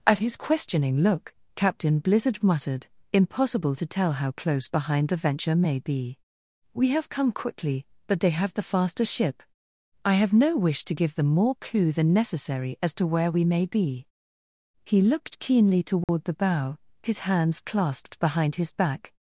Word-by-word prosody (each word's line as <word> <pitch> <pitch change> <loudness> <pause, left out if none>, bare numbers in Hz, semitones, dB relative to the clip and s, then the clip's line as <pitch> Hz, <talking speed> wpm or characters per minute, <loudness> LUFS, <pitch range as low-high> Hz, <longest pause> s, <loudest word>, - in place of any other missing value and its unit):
At 215 - +7
his 230 +3 -1
questioning 155 - 0
look 190 -3 +1 0.2
Captain 160 -6 +1
Blizzard 210 - +1
muttered: 140 -8 0 0.3
"Impossible 195 - +2
to 155 - -4
tell 175 0 0
how 135 -1 -3
close 140 -2 -2
behind 150 -2 -1
the - - +1
Venture 160 -1 -1
may 170 -5 +2
be. 130 -1 -5 0.6
We 260 +1 +2
have 310 +3 -2
come 275 -3 +1
quickly, 145 - -5 0.2
but 200 -3 0
they 180 0 +3
have 180 +3 -2
the 205 -3 -4
faster 185 +3 0
ship. - - 0 0.6
I 200 -1 +3
have 210 +1 +2
no 295 +9 +5
wish 160 -7 +1
to 170 - -2
give 160 -1 -1
them 155 -2 0
more 195 - +3
clue 195 -11 0
than 160 +2 +2
necessary 140 - -1
as 175 -3 -1
to 190 - 0
where 165 0 +1
we 170 0 +1
may 175 +1 +1
be." 155 - -2 0.8
He 200 -3 +3
looked 290 +10 0
keenly 205 -8 +4
toward 170 -1 -1
the 175 -2 -6
bow, 155 -7 -1 0.2
his 225 -3 0
hands 165 -4 +1
clasped 180 -11 -3
behind 160 -2 0
his 175 -2 -2
back. 165 -9 -3
175 Hz, 175 wpm, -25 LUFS, 150-200 Hz, 0.8 s, At